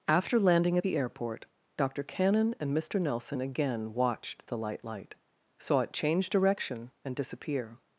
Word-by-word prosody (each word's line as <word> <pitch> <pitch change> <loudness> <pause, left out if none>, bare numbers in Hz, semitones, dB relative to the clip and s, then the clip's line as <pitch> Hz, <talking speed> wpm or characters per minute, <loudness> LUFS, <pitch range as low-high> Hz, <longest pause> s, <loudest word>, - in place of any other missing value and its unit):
After 180 +9 +4
landing 175 -2 +5
at 180 - +2
the 190 - +1
airport, 120 -3 -4 0.3
Doctor 140 -1 0
Cannon 215 +9 +2
and 140 -2 -2
Mister 160 +6 0
Nelson 140 -4 -2
again 130 -5 -2
watched 125 -2 -1
the 120 - -4
light 105 -1 -5
light, 110 -4 -9 0.4
saw - - +2
it - - -1
change 170 +5 +1
direction 190 - +1
and 130 -2 -4
disappear. 130 -4 -5
140 Hz, 160 wpm, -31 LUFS, 120-180 Hz, 0.4 s, landing